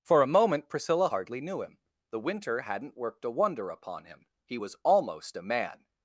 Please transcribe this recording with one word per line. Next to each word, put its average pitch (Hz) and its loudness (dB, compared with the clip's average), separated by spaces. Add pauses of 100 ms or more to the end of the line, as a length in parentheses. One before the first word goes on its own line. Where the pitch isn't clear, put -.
For 156 6
a 131 6
moment 175 4
Priscilla 170 0
hardly 110 -4
knew 160 -6
him. 82 -12 (320)
The 113 -4
winter 131 -4
hadn't 110 -8
worked 117 -8
a 120 -2
wonder 131 -2
upon 82 -10
him. 82 -20 (180)
He 123 -8
was 104 -8
almost 143 0
a 87 -8
man! 107 -4 (180)